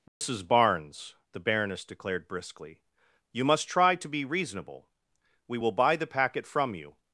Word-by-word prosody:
"Missus -, -, -6 dB
Barnes," 90 Hz, -7 st, +2 dB, 0.2 s
the -, -, -11 dB
Baroness 100 Hz, -2 st, -1 dB
declared -, -, -7 dB
briskly, -, -, -12 dB, 0.5 s
"you 125 Hz, +3 st, -2 dB
must 155 Hz, +2 st, +4 dB
try 180 Hz, 0 st, +5 dB
to 170 Hz, -3 st, -11 dB
be 145 Hz, -1 st, -3 dB
reasonable. 140 Hz, -, -6 dB, 0.6 s
We 120 Hz, 0 st, -5 dB
will 115 Hz, -1 st, 0 dB
buy 155 Hz, +6 st, +4 dB
the 160 Hz, -, -3 dB
packet 135 Hz, -4 st, -1 dB
from 140 Hz, -7 st, -1 dB
you." 75 Hz, -4 st, -14 dB
125 Hz, 160 wpm, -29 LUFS, 100-155 Hz, 0.6 s, try